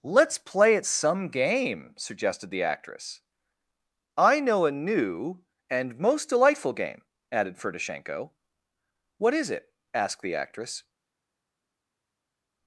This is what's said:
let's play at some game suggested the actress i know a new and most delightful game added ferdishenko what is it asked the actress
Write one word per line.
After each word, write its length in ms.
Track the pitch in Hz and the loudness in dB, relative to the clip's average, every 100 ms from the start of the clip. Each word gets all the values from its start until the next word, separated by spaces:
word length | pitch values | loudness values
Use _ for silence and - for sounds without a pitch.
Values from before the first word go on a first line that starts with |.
let's 360 | 135 220 311 - | 4 4 4 -2
play 360 | - 185 220 | -4 4 6
at 100 | 208 | 6
some 440 | - - 151 185 175 | 0 0 2 0 -2
game 640 | 131 135 247 247 87 64 | -2 0 0 -2 -6 -12
suggested 540 | - - 101 104 - 95 | -14 -12 -2 -2 -2 -8
the 140 | 92 | -2
actress 580 | 85 73 - - - - _ _ _ _ _ _ _ _ _ - | -2 -2 -8 -14 -14 -16 _ _ _ _ _ _ _ _ _ 4
i 220 | 196 294 | 4 4
know 260 | 269 208 | 2 2
a 60 | 160 | 2
new 760 | 139 165 202 104 85 139 185 _ _ _ | 0 -2 0 0 -2 -8 -10 _ _ _
and 300 | 127 131 117 | -4 -4 0
most 280 | 202 302 - | 0 0 0
delightful 460 | 247 269 294 135 | 4 4 4 -4
game 320 | 107 85 - _ _ _ | -4 -6 -8 _ _ _
added 260 | 117 98 90 | -2 -2 -4
ferdishenko 760 | 107 85 - 73 71 73 143 _ _ _ _ _ _ _ _ _ | -8 -6 -8 -8 -8 -10 -10 _ _ _ _ _ _ _ _ _
what 160 | 220 | 0
is 160 | 311 226 | 0 -4
it 240 | 107 _ _ _ | -6 _ _ _
asked 300 | 113 98 - | -4 -4 -6
the 100 | 95 | -6
actress 520 | 78 67 - 117 - _ _ _ _ _ _ _ _ _ _ _ _ _ _ _ _ _ _ | -6 -6 -10 -12 -12 _ _ _ _ _ _ _ _ _ _ _ _ _ _ _ _ _ _